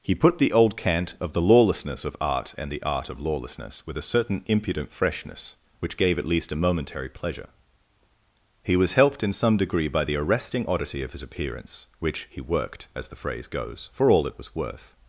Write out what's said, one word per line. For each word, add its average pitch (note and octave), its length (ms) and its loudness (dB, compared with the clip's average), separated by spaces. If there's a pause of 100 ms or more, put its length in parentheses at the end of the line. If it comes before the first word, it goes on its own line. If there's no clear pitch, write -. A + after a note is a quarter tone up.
He F#2 120 2
put E3+ 240 4
the C3+ 120 4
old A2+ 260 6
cant F2 420 0
of D#2+ 140 -6
the E2+ 80 0
lawlessness F2+ 640 4
of D2 140 -6
art C2+ 380 -2
and C#2+ 140 -6
the C#2+ 100 -6
art C#2 300 -4
of C#2 80 -12
lawlessness C#2 680 -6
with D2 120 -8
a D#2 100 -6
certain A2+ 400 0
impudent G#2+ 440 0
freshness - 680 -4 (220)
which - 180 -6
gave F2+ 200 4
at D2 80 -4
least E2 260 0
a - 40 -4
momentary D#2 540 -2
pleasure. - 400 -8 (1120)
He F2+ 120 2
was F2+ 180 4
helped C#3+ 300 4
in G2+ 100 0
some A2+ 240 4
degree F2 300 0
by D2+ 180 0
the D2 100 -2
arresting G2+ 520 0
oddity E2 360 -2
of B1+ 100 -6
his C#2 120 -10
appearance, - 640 -8 (120)
which - 300 -4
he - 120 -12
worked, C2+ 540 -4
as C2 140 -8
the - 60 -16
phrase B1 320 -8
goes, A1+ 460 -8
for C3+ 160 2
all D#2 180 6
it - 100 -8
was - 180 -16
worth. - 380 -6 (140)